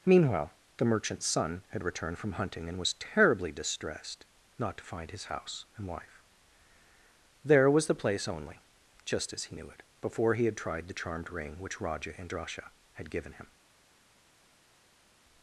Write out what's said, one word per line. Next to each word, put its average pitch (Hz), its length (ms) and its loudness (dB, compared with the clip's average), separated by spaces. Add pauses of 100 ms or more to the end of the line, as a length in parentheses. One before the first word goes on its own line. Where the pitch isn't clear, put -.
Meanwhile 143 460 8 (260)
the - 80 2
merchant's 107 420 2
son 92 420 -2
had 95 140 -6
returned 85 340 -4
from 104 160 -4
hunting 85 340 -6
and 90 120 -6
was 87 140 -4
terribly 110 580 4
distressed - 760 -8 (320)
not 104 200 -4
to - 60 -16
find 82 280 -10
his - 140 -12
house - 400 -8 (120)
and 101 100 -8
wife. - 360 -12 (1200)
There 135 240 10
was 156 160 6
the 160 100 2
place 101 320 -2
only, 78 320 -8 (460)
just - 260 -2
as - 140 -8
he - 100 -12
knew 78 180 -10
it - 140 -20 (200)
before 113 320 2
he 117 100 2
had 107 120 0
tried 82 300 -6
the 95 60 -12
charmed 85 380 -6
ring 78 280 -8
which 95 220 -8
Raja 80 320 -4
Indrasha 87 560 -8 (260)
had - 140 -12
given - 240 -4
him. - 140 -18 (2000)